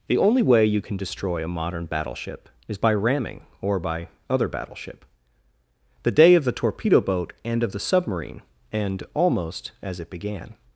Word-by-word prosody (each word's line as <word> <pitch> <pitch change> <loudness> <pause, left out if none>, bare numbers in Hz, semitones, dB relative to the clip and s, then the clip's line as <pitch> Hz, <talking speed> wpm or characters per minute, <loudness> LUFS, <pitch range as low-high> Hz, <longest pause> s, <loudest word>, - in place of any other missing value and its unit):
The - - +2
only 235 +6 +5
way 120 - +6
you 105 -1 +1
can 100 - -6
destroy 90 -3 -4
a - - -5
modern 85 0 -4
battleship 75 -6 -6 0.2
is 105 - -6
by 110 +1 +3
ramming, 120 +5 -1
or 100 -1 -1
by 85 0 -5 0.2
other - - +2
battleship. - - -9 1.0
The - - +2
day 165 +4 +9
of 165 - +3
the 125 - +1
torpedo - - +3
boat 90 -3 -3
and 115 0 -1
of 100 - -2
the 100 - -6
submarine 100 - -1 0.3
end 100 -3 -3
almost 90 - 0
as 90 -3 -7
it 85 - -11
began." 100 0 -8
100 Hz, 175 wpm, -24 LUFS, 85-115 Hz, 1.0 s, day